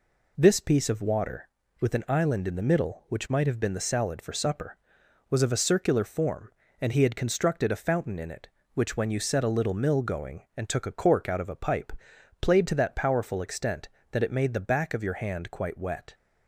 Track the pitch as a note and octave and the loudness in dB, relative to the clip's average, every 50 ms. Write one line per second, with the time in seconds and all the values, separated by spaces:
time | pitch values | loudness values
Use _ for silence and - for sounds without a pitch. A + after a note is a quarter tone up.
0 | _ _ _ _ _ _ _ - C#3+ G3 G3+ - _ - D3+ C#3+ - - A2 G#2+ | _ _ _ _ _ _ _ 8 8 8 8 6 _ 2 2 2 4 0 -2 -2
1 | G2+ G#2 G#2+ G#2+ G2+ - - - - _ _ _ _ _ _ _ B2+ A#2 - A2+ | 0 0 0 0 -2 -4 -6 -10 -12 _ _ _ _ _ _ _ -2 0 0 -2
2 | - - C3 D#3 E3 D3+ B2+ G2+ F#2 F#2 F2 F2+ G2+ B2+ E3+ D#3 - D#2+ - - | 0 0 2 2 4 2 2 0 0 -2 -2 0 4 4 4 4 4 0 -4 -10
3 | _ _ A#2+ A2+ - - C3 C#3 D3 C#3+ B2 A2+ A2 G2+ F#2+ F#2 - - - A#2+ | _ _ -4 -4 -2 0 0 2 2 2 0 0 -2 -2 -2 -2 -4 -2 0 0
4 | A#2 F#2 E2 - - - - - - C#3+ D3 - - - - _ _ _ _ _ | 0 -2 -4 -8 -10 -8 -6 -2 -2 -2 -2 -4 -10 -14 -14 _ _ _ _ _
5 | _ _ _ _ _ _ C3+ C3 C3 A#2+ B2 - - - F3+ F#3 _ - C#3 A2+ | _ _ _ _ _ _ 2 2 2 2 2 0 2 2 0 2 _ 2 2 2
6 | G2+ - - - D#3+ C#3 - - - - _ _ _ _ _ _ C3+ A#2+ B2+ C#3 | 0 0 -2 -2 -2 -2 -2 -6 -12 -20 _ _ _ _ _ _ -4 0 4 4
7 | C3+ B2 A2+ - C3 A#2+ - - - E3+ E3 - B2+ G#2+ G#2 - - - E3 F3 | 4 4 2 -2 -4 -4 -2 0 0 0 2 2 0 0 0 0 0 -2 -2 0
8 | D#3+ A#2+ G2 E2+ E2 E2 D#2+ - - _ _ _ _ _ _ C#3 A#2+ - - - | -2 -6 -8 -8 -8 -10 -10 -14 -16 _ _ _ _ _ _ -2 -2 0 0 -2
9 | A2 A2 G#2+ G#2 - - - C#3 B2+ A2+ A2+ A2+ A2 G#2+ F#2 G2 B2 D#3 D3+ C3+ | -2 0 0 -2 -2 0 0 0 0 2 0 0 0 0 0 0 0 2 2 2
10 | B2 G#2 F2+ D2 D2+ C2 C#2 - - _ _ - A2+ - - C3 - G2+ - - | 0 -2 -4 -4 -6 -8 -12 -14 -18 _ _ -10 -8 -4 -4 -4 -4 -4 -10 0
11 | - F3+ D#3 G2 - - F#2 F#2 F2 G2 - _ - - C3+ F#2+ - - - - | 4 4 4 4 2 -2 -4 -2 -4 -6 -8 _ -2 -2 -2 -2 -4 -8 -14 -14
12 | - - - - - _ _ _ - E3+ F3+ F#3+ F3+ - D#3+ C#3+ B2 - - - | -14 -20 -20 -20 -20 _ _ _ 2 4 4 4 4 2 0 0 0 0 -2 -2
13 | - C3+ C3 B2 G#2+ - G#2 F#2 F2+ - - - - A#2+ F2+ C#2+ - - _ _ | -2 0 0 0 -2 -2 -4 -6 -4 -6 -8 -6 -4 -4 -4 -6 -10 -20 _ _
14 | _ _ - A#2+ A2+ - A#2 C3 C3+ C3 A#2 A2 F#2+ - B2 C#3+ D#3+ - - A2+ | _ _ -2 -2 -2 0 0 -2 -2 0 -2 -4 -2 0 -2 -2 0 -4 -6 -4
15 | G#2+ F#2+ F2+ - A2+ G#2 F#2 E2+ E2+ - - - G2+ F2 - - F#2 F#2 E2 - | -4 -4 -4 -4 -6 -6 -6 -6 -8 -10 -6 -6 -6 -6 -4 -6 -6 -6 -6 -8
16 | _ - - _ _ _ _ _ _ | _ -20 -20 _ _ _ _ _ _